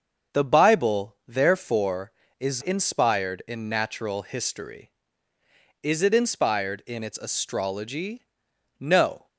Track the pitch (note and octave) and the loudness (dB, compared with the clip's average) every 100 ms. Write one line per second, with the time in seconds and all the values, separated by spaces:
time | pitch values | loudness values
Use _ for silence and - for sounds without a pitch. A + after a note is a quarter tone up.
0 | _ _ _ C#3+ C#3 D3 G3 G#3+ A#2+ G#2 | _ _ _ -2 4 6 6 6 2 0
1 | G#2 _ - A#2+ D3 F#3 - A2+ G2 F#2 | -4 _ -6 2 2 2 0 0 0 -2
2 | G2+ _ _ _ C3+ B2+ E3+ G3 - - | -8 _ _ _ -6 -4 -4 -2 -2 2
3 | A#2+ G#2 F#2+ F#2 - A#2 A2 A2 A2 - | 2 2 -2 -8 -10 -8 -4 -2 -4 -4
4 | A2 G2+ - B2+ - - C#2+ A1+ - _ | -6 -6 -6 -6 -6 -8 -12 -14 -20 _
5 | _ _ _ _ _ _ _ _ D3 D#3 | _ _ _ _ _ _ _ _ -4 0
6 | G3 A3+ A#3+ - A#2+ G#2+ G2 G2+ - A#2 | 4 4 2 0 0 0 -2 -6 -8 -8
7 | A2 - - - - A#2 F#2+ G2 A2 C#3+ | -8 -8 -8 -6 -4 -4 -2 -4 -6 -8
8 | G3 A#3+ _ _ _ _ _ _ C#3 F3+ | -8 -10 _ _ _ _ _ _ 2 4
9 | B2 - _ | 4 -2 _